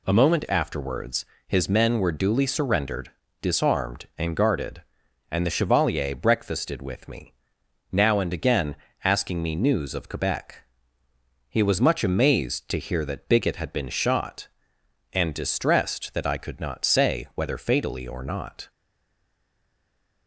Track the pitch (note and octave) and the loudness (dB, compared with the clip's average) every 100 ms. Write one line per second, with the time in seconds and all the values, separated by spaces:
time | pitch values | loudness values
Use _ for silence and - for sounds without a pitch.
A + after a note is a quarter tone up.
0 | - G2 D3 E3 - F#2 D2+ D2 C2 B1 | 4 6 6 4 0 -2 -2 -4 -4 -6
1 | A1+ - - _ _ F#2+ F2 G#2 A#2 A#2 | -6 -8 -10 _ _ 0 2 2 2 2
2 | F#2 D#2 F#2+ A#2+ C3+ - C#3 F2+ C#2 B1+ | 0 2 2 2 0 -2 0 0 0 -6
3 | B1+ _ _ _ F#2 - D3+ E2+ A#1+ A#1+ | -10 _ _ _ -2 0 2 0 -2 -8
4 | - - E2+ D#2+ G#2+ D#2+ A#1+ - _ _ | -16 -4 -2 2 2 2 -4 -10 _ _
5 | _ _ _ E2+ F2 - F#2 B2+ D3+ D#2 | _ _ _ -2 -2 0 2 4 4 0
6 | C#2 C#2 A2+ A#2 - D#2 - C#2 C2+ B1 | -2 0 2 2 0 -8 -6 -8 -8 -10
7 | - C2+ - _ _ _ _ _ _ F#2 | -12 -14 -16 _ _ _ _ _ _ 2
8 | A2 G#2 F2+ E2+ B2+ A2+ D2+ C#2+ - _ | 4 4 0 0 2 2 0 -6 -16 _
9 | F#2+ G2 - F2 E2 D#2+ B2+ G#2+ C#2+ C#2 | 0 0 0 -2 -2 0 2 2 -2 -6
10 | - D2+ F#2+ D#2+ - - _ _ _ _ | -8 -4 -2 -2 -8 -20 _ _ _ _
11 | _ _ _ _ _ A2+ G2+ F2+ C3+ E3 | _ _ _ _ _ 2 2 6 4 4
12 | F#2+ F#2 C#3 A2 B1+ - _ E2 - F2 | 2 4 4 2 -2 -8 _ -6 -2 -2
13 | C#2+ C#2+ _ A#2+ E2+ D#2 D2+ D2+ C2+ - | -2 -6 _ 2 2 -4 -6 -4 -6 -4
14 | A#2+ B2+ - - - _ _ _ _ _ | 0 0 -4 -12 -20 _ _ _ _ _
15 | _ F#2+ E2+ D#2 D2+ - C3+ D#3+ - - | _ -2 0 -2 -4 -2 2 2 0 -8
16 | - - D2+ C#2+ - C#2 D2+ C2 - - | -6 -4 -2 -2 -6 -6 -6 -4 0 2
17 | C3+ B1+ - - D2+ C2 - C#3 - B1+ | 2 -2 -6 -4 -4 -4 0 0 0 -6
18 | B1 B1 C2 F#2+ G#1+ - - _ _ _ | -8 -8 -6 -6 -8 -12 -18 _ _ _
19 | _ _ _ _ _ _ _ _ _ _ | _ _ _ _ _ _ _ _ _ _
20 | _ _ | _ _